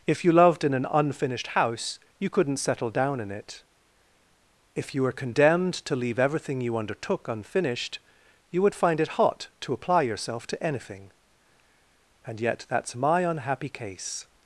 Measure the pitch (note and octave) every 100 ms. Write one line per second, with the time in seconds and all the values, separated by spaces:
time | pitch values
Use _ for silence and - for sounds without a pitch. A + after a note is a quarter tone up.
0 | - D#3 F3+ E3 F3 E3+ D3+ C3 C3+ D#3
1 | D3 C3 C3+ A#2+ - G3+ B2+ A#2 - -
2 | _ _ G3 - C#3+ C3+ - B2 A#2+ D3
3 | C#3 C3 G2+ G2+ - - _ _ _ _
4 | _ _ _ _ _ _ _ - - C#3
5 | C3 B2 B2+ A#2 D3 E3+ F#3 - - C3+
6 | A#2+ A#2 C3+ D3+ - C3 A#2+ A2+ G#2 G#2
7 | - F#3+ - A2 G2+ F#3+ D#3+ A#2+ - -
8 | _ _ _ _ _ E3+ G3+ - F3+ D#3+
9 | D#3 - G#3 - - _ - B2 - F3
10 | C3 G2+ - A#2 - - E3+ C3 - G2
11 | G2 _ _ _ _ _ _ _ _ _
12 | _ _ - A2 A#2 - - A#2+ - A#2+
13 | C#3 F3 F3 D#3+ B2 C3+ C#3+ - A2 F#2
14 | - - - _